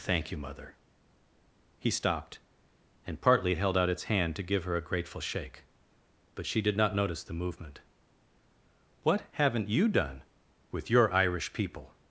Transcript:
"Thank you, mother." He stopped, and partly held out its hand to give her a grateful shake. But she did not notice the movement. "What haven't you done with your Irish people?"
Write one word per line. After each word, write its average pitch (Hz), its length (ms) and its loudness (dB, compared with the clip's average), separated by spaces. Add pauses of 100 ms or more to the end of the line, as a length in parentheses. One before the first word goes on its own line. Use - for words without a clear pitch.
"Thank 85 280 -2
you, 85 60 -6
mother." 69 400 -12 (1000)
He 113 140 0
stopped, - 480 -2 (640)
and 82 160 -6
partly 98 320 4
held 92 240 2
out 90 100 4
its 87 180 -2
hand 87 300 0
to 92 80 -6
give 92 200 0
her 87 120 -2
a 85 60 0
grateful 87 400 -6
shake. - 440 -8 (680)
But - 140 -8
she - 120 0
did 104 160 2
not 101 200 2
notice 98 280 0
the - 100 -10
movement. 85 480 -6 (1200)
"What 185 320 0
haven't 120 360 0
you 147 180 2
done 73 360 0 (480)
with 82 180 -6
your 113 240 6
Irish 92 400 0
people?" 80 400 -6 (160)